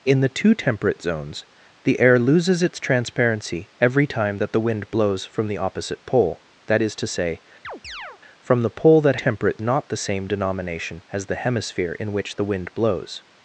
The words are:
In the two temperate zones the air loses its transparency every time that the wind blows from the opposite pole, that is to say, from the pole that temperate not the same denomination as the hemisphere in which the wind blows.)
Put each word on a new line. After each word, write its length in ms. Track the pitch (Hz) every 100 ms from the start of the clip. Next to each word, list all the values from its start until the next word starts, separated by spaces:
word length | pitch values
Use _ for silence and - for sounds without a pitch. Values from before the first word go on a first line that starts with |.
In 160 | 131 135
the 120 | 135
two 220 | - 208
temperate 480 | 220 - 110 101 -
zones 420 | 87 80 73 76 - _ _ _
the 160 | - 127
air 180 | 127 123
loses 460 | 120 170 170 175
its 160 | 175 -
transparency 880 | - 127 117 - 120 110 - 85 - _
every 280 | 123 131 143
time 320 | 120 104 101
that 160 | 104
the 60 | 113
wind 300 | 113 107 98
blows 360 | 113 104 95 -
from 220 | - 107
the 100 | 98
opposite 480 | 92 87 - - -
pole, 360 | 127 90 82 _ _ -
that 120 | 107
is 160 | 110 -
to 120 | -
say, 340 | - 87 82 _ - - - - - 784 466 - -
from 220 | - 123
the 80 | 113
pole 320 | - 160 160
that 160 | 147
temperate 480 | 127 131 107 101 -
not 300 | 110 139 -
the 80 | 110
same 300 | - 98 95
denomination 760 | 101 95 95 90 82 - 85 _
as 140 | 98 95
the 160 | -
hemisphere 520 | 123 117 - - 87
in 180 | - 107
which 240 | 101 - -
the 100 | 101
wind 260 | 95 90 -
blows.) 480 | 113 87 - - _ _